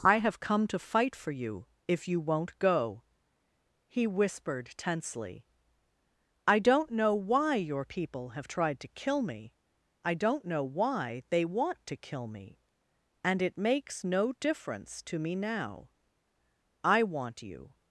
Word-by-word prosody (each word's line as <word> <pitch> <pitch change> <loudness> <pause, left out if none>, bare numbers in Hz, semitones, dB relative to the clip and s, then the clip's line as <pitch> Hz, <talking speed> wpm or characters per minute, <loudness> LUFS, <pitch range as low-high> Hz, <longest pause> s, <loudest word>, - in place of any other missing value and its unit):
"I 190 +3 +10
have 220 -4 +1
come 210 0 +2
to 190 -2 -2
fight 230 +9 +2
for 155 - -6
you 115 -9 -7 0.2
if 175 0 0
you 175 -1 +1
won't 160 +1 -1
go," 120 - +2 0.8
he 240 -2 +1
whispered 180 - -1
tensely. 120 - -5 1.0
"I 205 - +9
don't 260 +9 +6
know 220 -2 +3
why 260 +9 +3
your 150 - -2
people 135 -7 -6
have 140 +1 -10
tried 160 -6 0
to - - -12
kill 280 +1 -1
me, 115 - -6 0.5
I 175 0 +1
don't 225 - +1
know 160 -5 -1
why 135 - -1
they 170 -1 +3
want 270 - -2
to - - -6
kill 140 -6 -9
me, 105 -4 -14 0.7
and 185 +1 +3
it 180 -2 0
makes 245 +5 0
no 195 +7 +2
difference 305 +4 -4
to 170 - -5
me 165 +3 -2
now. 195 - -4 0.9
I 200 +7 +7
want 135 - -4
you. 85 - -15
180 Hz, 150 wpm, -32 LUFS, 140-220 Hz, 1.0 s, I